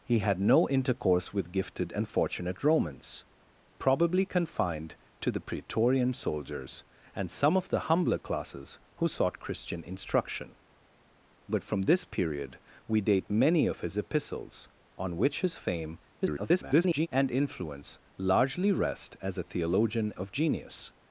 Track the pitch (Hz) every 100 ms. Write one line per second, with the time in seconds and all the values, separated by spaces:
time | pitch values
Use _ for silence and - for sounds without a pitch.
0 | - 117 98 95 101 139 185 135 131 120
1 | 98 90 - 101 87 95 92 - 87 -
2 | 113 - 80 - 87 - 147 160 82 65
3 | - - - _ _ _ _ _ - 135
4 | 170 180 190 180 170 - 92 78 80 -
5 | - _ - 101 - 78 - 110 120 135
6 | 123 123 - 76 71 71 65 - - _
7 | - - 95 - 143 180 - 101 - 170
8 | 151 87 - 80 73 71 67 - _ -
9 | 165 - 92 - - 95 - 85 - 92
10 | - 131 - - - - _ _ _ _
11 | _ _ _ _ - 104 - 98 101 180
12 | - - 85 71 65 - - - - 110
13 | 101 98 - 104 139 170 104 - 87 98
14 | - 151 - 64 52 - - _ _ -
15 | 92 85 131 - 185 - - 85 78 82
16 | _ _ 185 151 104 180 - 147 180 156
17 | 165 131 135 131 143 - 80 71 73 -
18 | _ - 92 95 131 180 196 151 78 67
19 | - - 95 92 85 90 82 95 113 113
20 | 107 - 98 - 160 120 - - - _
21 | _